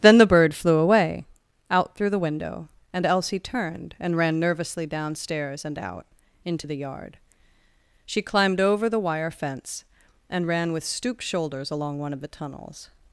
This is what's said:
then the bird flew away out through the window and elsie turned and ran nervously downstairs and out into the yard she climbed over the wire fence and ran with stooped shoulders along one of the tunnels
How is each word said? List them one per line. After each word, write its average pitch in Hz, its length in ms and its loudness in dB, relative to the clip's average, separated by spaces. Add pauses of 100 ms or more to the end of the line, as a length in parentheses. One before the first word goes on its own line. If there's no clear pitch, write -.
then 214 160 12
the 226 100 10
bird 165 280 6
flew 165 220 4
away 175 500 2 (420)
out - 260 0
through 202 140 -2
the 196 100 0
window 156 500 -4 (220)
and 180 140 -4
elsie 180 340 0
turned 175 600 -8
and 175 180 -2
ran 160 220 0
nervously 165 480 -2
downstairs 151 760 -6
and 151 140 -8
out 92 280 -10 (380)
into 165 240 -6
the 147 120 -8
yard 139 400 -12 (880)
she - 180 -4
climbed 190 380 2
over 208 280 2
the 220 120 -2
wire 160 300 -2
fence - 520 -8 (480)
and 175 160 -2
ran 170 240 0
with 160 140 -4
stooped - 380 -6
shoulders 143 460 -4
along 147 300 -4
one 147 140 -6
of 135 80 -8
the 147 80 -12
tunnels - 600 -14 (240)